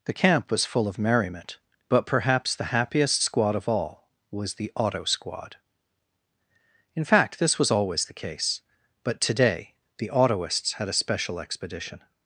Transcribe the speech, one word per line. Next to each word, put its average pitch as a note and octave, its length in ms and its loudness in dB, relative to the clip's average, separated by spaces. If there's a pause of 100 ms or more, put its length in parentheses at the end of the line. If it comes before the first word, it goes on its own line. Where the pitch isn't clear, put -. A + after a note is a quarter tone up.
The - 80 -4
camp F3 360 2
was A2 160 0
full A2+ 220 0
of G2 100 -6
merriment, G#2+ 600 0 (320)
but B2 160 4
perhaps C3 500 0
the G#2+ 100 -6
happiest C3 560 0
squad G#2 340 2
of G2+ 140 -2
all F2+ 400 -2 (220)
was G2+ 240 -6
the G#2+ 200 -6
auto G2 280 0
squad. - 540 -8 (1400)
In D#3+ 80 -2
fact E3 360 4
this E3 200 2
was D3 120 4
always G2+ 340 2
the - 80 -20
case, - 480 -6 (420)
but - 180 -4
today A2+ 540 0 (220)
the A2 160 -6
autoists A2+ 600 0
had G2+ 160 -4
a F#2+ 40 -4
special - 460 -4
expedition. E2 600 -10 (240)